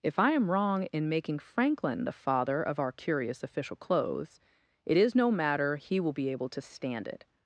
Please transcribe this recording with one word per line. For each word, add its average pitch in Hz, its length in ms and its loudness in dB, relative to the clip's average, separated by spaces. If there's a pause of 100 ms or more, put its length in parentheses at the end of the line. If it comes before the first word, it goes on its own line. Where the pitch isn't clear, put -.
If 151 140 0
I 226 140 4
am 262 180 2
wrong 196 360 2
in 156 240 -2
making 156 300 -2
Franklin 240 640 0
the 127 60 -2
father 135 520 0
of 143 160 -4
our 131 120 -2
curious 135 520 -4
official - 320 -6
clothes, 147 640 -2 (460)
it 156 120 2
is 226 160 4
no 240 180 4
matter 147 440 0
he 185 240 -2
will 165 140 0
be 139 160 -2
able 131 200 -4
to - 120 -6
stand 120 460 -6
it. - 160 -12 (220)